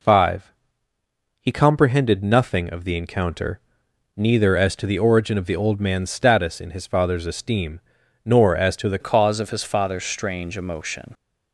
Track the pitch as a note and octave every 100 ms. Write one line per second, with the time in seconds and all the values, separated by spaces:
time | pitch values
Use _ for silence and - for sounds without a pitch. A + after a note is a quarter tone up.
0 | - G2+ F2 F#2+ _ _ _ _ _ _
1 | _ _ _ _ - - D3 D3+ C#3+ C#3
2 | B2 F#2+ G2+ A#2+ B2 F#2 E2+ F2 F2+ E2+
3 | F2 - F2 E2 - F#2 _ _ _ _
4 | _ - A2 A#2 G2+ F2+ F#2+ - G2 F#2+
5 | A2+ A2+ G#2+ G#2 F2 F2 G#2+ G2+ G2+ F#2
6 | F#2 - B2+ A2 E2+ - E2+ F2+ - F#2+
7 | F2+ F2 E2+ - - A2 D#2+ E2 _ _
8 | _ _ A2+ A#2+ G#2 F2 F#2+ - G#2+ F#2+
9 | - A2+ G#2 G#2+ G#2 A2 - G#2+ F#2+ F#2
10 | - - G#2 F2+ F2 E2 F2+ D#2+ - -
11 | - - _ _ _